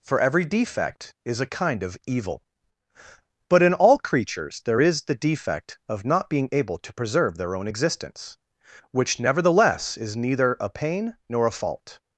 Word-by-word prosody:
For 135 - 0
every 175 +7 +3
defect 215 +6 -3
is 120 0 -4
a 135 - 0
kind 140 - -3
of 95 0 -8
evil. 125 -6 -4 1.1
But 180 0 +7
in 175 0 +7
all 270 +9 +8
creatures 130 - -3
there 115 +1 +3
is 155 0 +4
the 150 - -2
defect 155 0 -4
of 110 +1 -7
not 175 +7 +1
being 140 -4 0
able 140 0 -1
to - - -16
preserve 105 -6 0
their 90 +1 -5
own 95 +3 -6
existence, 120 +10 -4 0.5
which 130 -1 0
nevertheless 175 - +3
is 110 0 -8
neither 125 +1 +1
a - - -3
pain 200 +10 -4
nor 115 -1 +1
a - - +2
fault. - - -8
135 Hz, 170 wpm, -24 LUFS, 115-170 Hz, 1.1 s, all